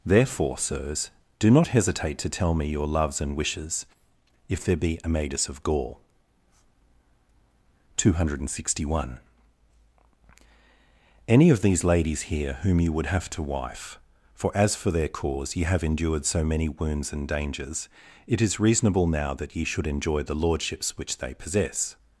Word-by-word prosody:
Therefore, 115 Hz, +9 st, +3 dB
sirs, 70 Hz, +3 st, -3 dB, 0.3 s
do 110 Hz, +1 st, +6 dB
not 160 Hz, +7 st, +8 dB
hesitate 85 Hz, -, +1 dB
to -, -, -3 dB
tell 85 Hz, -1 st, 0 dB
me 75 Hz, -2 st, -1 dB
your 75 Hz, 0 st, -3 dB
loves 75 Hz, -2 st, 0 dB
and 70 Hz, 0 st, -4 dB
wishes, 80 Hz, +1 st, -2 dB, 0.6 s
if -, -, -4 dB
there 90 Hz, -, +2 dB
be 80 Hz, 0 st, -2 dB
AMADIS 75 Hz, -4 st, -1 dB
OF -, -, -13 dB
GAUL. -, -, -2 dB, 2.0 s
Two -, -, +6 dB
hundred 80 Hz, -5 st, -2 dB
sixty 75 Hz, -, -2 dB
one 65 Hz, -6 st, -4 dB, 2.1 s
any 140 Hz, +10 st, +9 dB
of 155 Hz, -, +6 dB
these 95 Hz, -4 st, +3 dB
ladies 85 Hz, -3 st, +2 dB
here 70 Hz, -4 st, -4 dB
whom 90 Hz, -3 st, +3 dB
you 85 Hz, -1 st, +2 dB
would 80 Hz, +1 st, -2 dB
have 90 Hz, -2 st, -2 dB
to 80 Hz, -, -6 dB
wife, 70 Hz, -2 st, -7 dB, 0.3 s
for -, -, -2 dB
as 105 Hz, +1 st, +4 dB
for -, -, -1 dB
their 80 Hz, -3 st, 0 dB
cause 70 Hz, -1 st, -5 dB
ye 90 Hz, -, 0 dB
have 90 Hz, 0 st, +1 dB
endured 80 Hz, -1 st, -1 dB
so 85 Hz, -, +2 dB
many 80 Hz, 0 st, 0 dB
wounds 75 Hz, -2 st, -4 dB
and 75 Hz, -1 st, -6 dB
dangers, 75 Hz, -2 st, -5 dB, 0.4 s
it 115 Hz, -1 st, 0 dB
is 110 Hz, -1 st, +2 dB
reasonable 105 Hz, -4 st, +4 dB
now 75 Hz, -3 st, -1 dB
that -, -, -10 dB
ye 80 Hz, -, -3 dB
should 80 Hz, -, -2 dB
enjoy 75 Hz, 0 st, -1 dB
the 75 Hz, -, -5 dB
lordships 80 Hz, +1 st, -1 dB
which -, -, -5 dB
they -, -, -8 dB
possess. -, -, -1 dB
80 Hz, 160 wpm, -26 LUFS, 75-90 Hz, 2.1 s, any